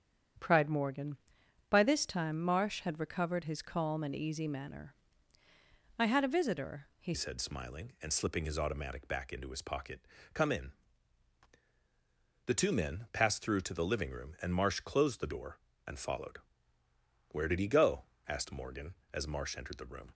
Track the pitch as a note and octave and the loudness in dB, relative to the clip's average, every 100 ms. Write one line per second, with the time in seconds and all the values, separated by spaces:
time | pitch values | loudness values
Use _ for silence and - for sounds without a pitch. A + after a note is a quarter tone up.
0 | _ _ _ - - E3 D3 D3+ C#3 C3 | _ _ _ -14 6 6 6 2 0 -2
1 | D3 C#3 _ _ _ _ _ G#3 G#3+ D4+ | -6 -8 _ _ _ _ _ 6 8 4
2 | - F3+ D#3+ D#3 F3 F3+ G3+ - F3+ D#3+ | 2 0 0 0 2 2 2 -2 -4 -2
3 | D#3 - E3+ F3 D3+ D#3 - F3 D#3 D#3 | -4 0 0 0 -2 -6 -4 -2 0 0
4 | D3 C#3 D#3 D#3 D#3 C#3 C#3+ C#3+ D3 _ | -2 -2 -4 -2 -2 -4 -6 -10 -14 _
5 | _ _ _ _ _ - _ - _ - | _ _ _ _ _ -20 _ -20 _ 0
6 | A#3 C#4 C4+ E4 D4 D#3 C3+ C#3 - _ | 4 4 4 4 2 0 -4 -8 -14 _
7 | - E3 - B1+ - C#2 B1 C#2+ A#2 - | -4 -2 -2 -6 -6 -6 -8 -10 -12 -10
8 | D#2 - D#2+ F2+ D#2 D2+ D2+ C#2+ C2+ C2+ | -4 0 0 0 0 0 0 -2 -4 -8
9 | - C2+ C2+ - C2+ - - C#2 - C2 | -6 -6 -6 -10 -8 -10 -6 -6 -6 -14
10 | _ - - - D3+ G2+ C#2 - _ _ | _ -20 -12 0 0 0 -4 -16 _ _
11 | _ _ _ _ _ _ _ _ _ _ | _ _ _ _ _ _ _ _ _ _
12 | _ _ _ _ - A#2 G3 C3+ D2 F2 | _ _ _ _ -2 2 4 2 0 -4
13 | A#2 - A2 - - G2+ - E2+ E2+ A2+ | -8 2 2 2 0 0 0 -2 0 0
14 | C#2+ B1 C2+ - F2 F2+ G2 - - C#3 | -2 -6 -10 -6 0 2 2 0 0 4
15 | D3 A2 - A#1+ B1 - _ _ - - | 4 2 -4 -4 -8 -14 _ _ -12 -8
16 | - B1+ C#2 - _ _ _ _ _ _ | -4 -4 -4 -12 _ _ _ _ _ _
17 | _ _ _ D#2 D#2+ F2 G#2 C#3+ C3+ C2 | _ _ _ -2 0 2 4 6 6 4
18 | - _ - D2 - C2+ B1+ C#2+ D2+ - | -10 _ -6 -6 -4 -6 -8 -8 -10 -12
19 | _ D#2 D2 D2 C2+ - - C#2+ B1 C2 | _ -6 -4 -4 -4 -8 -10 -10 -10 -12
20 | A1+ | -12